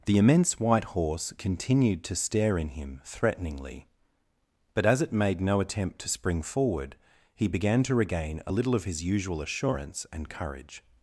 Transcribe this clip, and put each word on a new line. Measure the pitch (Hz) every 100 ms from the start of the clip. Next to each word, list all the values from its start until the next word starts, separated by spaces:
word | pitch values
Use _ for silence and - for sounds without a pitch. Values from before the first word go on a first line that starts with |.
The | - 101
immense | 110 165 - -
white | 113 113
horse | - 90 80 80 - -
continued | 92 90 - 131 123 90
to | -
stare | 95 - 107 107 90
in | 80
him | 71 69 65
threateningly, | - - 117 - 85 69 67 - - _ _ _ _ _ _ _ _
but | -
as | 104 131
it | 160
made | 110 104 90
no | 95 101
attempt | 98 - 92 -
to | -
spring | - 92 85
forward | - 135 131 82 67 - _ _ _
he | _ 104
began | 98 101 120
to | 131
regain | 123 101 87 78 78
a | -
little | 98 131
of | 120
his | 98 80
usual | 87 104 92 80
assurance | 73 - 135 69 69 - -
and | 80 76
courage. | - 78 65 69 - _ _